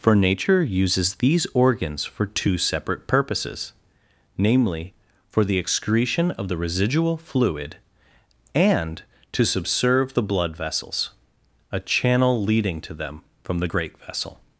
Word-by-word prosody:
For 110 -1 +5
nature 100 - +4
uses 95 - +1
these 145 +7 +3
organs 120 - +2
for 105 - -3
two 100 -2 0
separate - - -2
purposes, - - -1 0.6
namely 100 -5 +1 0.3
for 110 - +2
the 100 -2 +1
excretion 120 - +1
of 95 - -6
the 90 -2 -3
residual 105 - 0
fluid, 125 - -2 0.8
and 80 -1 +2 0.3
to - - +3
subserve 130 +1 +2
the 120 - +1
blood 90 -5 -1
vessels, 80 -1 -3 0.6
a - - -2
channel 125 -1 +3
leading 100 -5 0
to - - -10
them 75 +2 -8 0.2
from 90 -1 -3
the 90 - -1
great 85 -2 -3
vessel. - - -6
100 Hz, 130 wpm, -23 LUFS, 90-125 Hz, 0.8 s, For